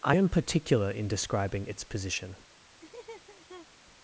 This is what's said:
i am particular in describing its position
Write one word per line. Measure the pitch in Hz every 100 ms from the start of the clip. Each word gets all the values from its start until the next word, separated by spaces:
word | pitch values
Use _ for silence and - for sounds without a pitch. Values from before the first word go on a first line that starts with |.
i | 135
am | 175 190
particular | 175 - 160 - 123 98
in | 107 104
describing | 104 - 107 98 98
its | 101 104
position | - 107 95 - 95 98 - - - - 320 466 466 427 - 392 330 359 320 - - -